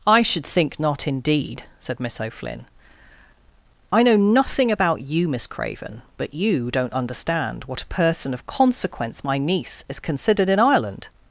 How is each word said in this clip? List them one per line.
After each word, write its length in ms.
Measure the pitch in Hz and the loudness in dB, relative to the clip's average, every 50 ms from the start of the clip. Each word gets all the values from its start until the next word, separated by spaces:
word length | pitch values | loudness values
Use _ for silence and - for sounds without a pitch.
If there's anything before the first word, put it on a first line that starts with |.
| _ | _
"I 160 | 208 214 233 233 | 6 4 6 4
should 220 | - - 170 139 | 2 0 -4 -6
think 340 | - - 185 156 143 - - | 0 2 2 2 2 0 -2
not 280 | 156 151 143 - - | 0 0 0 0 -2
indeed," 560 | 151 135 131 123 147 151 147 123 - 120 127 - - - _ | -4 -4 -2 0 0 0 0 0 -4 -10 -14 -14 -18 -14 _
said 200 | - - 123 - | -8 -8 -6 -6
Miss 200 | 127 117 - - | -4 -4 -2 -4
O'Flynn. 460 | 110 113 - - - 117 117 117 120 _ _ - _ - - _ - - - - - - _ _ _ - _ _ _ _ _ _ _ _ | -4 -6 -8 -10 -10 -10 -10 -10 -14 _ _ -20 _ -20 -20 _ -20 -20 -20 -20 -20 -20 _ _ _ -20 _ _ _ _ _ _ _ _
"I 100 | - 220 | 2 4
know 140 | 240 247 226 | 6 6 6
nothing 560 | 208 202 202 220 262 269 - - - 254 233 | 6 6 6 4 4 2 2 0 0 0 0
about 300 | 214 - 196 170 160 - | 2 2 2 0 0 -2
you, 260 | 135 135 151 165 175 | -4 -2 0 0 2
Miss 180 | 165 135 117 - | 0 0 -2 -2
Craven, 560 | - - - - 110 107 - - - - 120 - _ _ | -4 -4 -6 -6 -6 -6 -8 -12 -14 -14 -14 -18 _ _
but 160 | - 127 - - | -8 -8 -8 -4
you 380 | 151 190 220 190 131 120 120 | -2 0 0 0 0 -2 -2
don't 220 | 120 135 127 120 - | -2 -2 -2 -2 -2
understand 720 | 131 123 120 123 - - - 165 165 131 110 117 117 - | -4 -4 -4 -6 -4 -2 -2 -2 -2 -2 -4 -6 -8 -10
what 180 | 135 127 - - | -8 -8 -8 -8
a 40 | |
person 460 | - - - 170 165 165 - - - 127 | -6 -2 2 2 2 2 0 -2 -2 -4
of 140 | 123 - | -6 -8
consequence 760 | - - - 262 254 240 - - - - - 117 117 - - - | -12 0 2 4 4 4 2 -2 -4 -2 -4 -6 -4 -4 -6 -2
my 140 | 139 135 | -2 -2
niece 480 | 139 139 156 190 175 120 - - - - | 0 0 0 0 -2 -2 -4 -6 -6 -4
is 120 | - - - | -2 -4 -2
considered 500 | - - 151 139 - - 208 196 190 185 | -2 -2 -2 2 2 2 4 4 4 2
in 100 | 196 196 | 4 4
Ireland." 500 | 226 269 285 185 110 101 95 - - - _ _ _ _ | 4 4 4 2 0 -2 -6 -10 -14 -16 _ _ _ _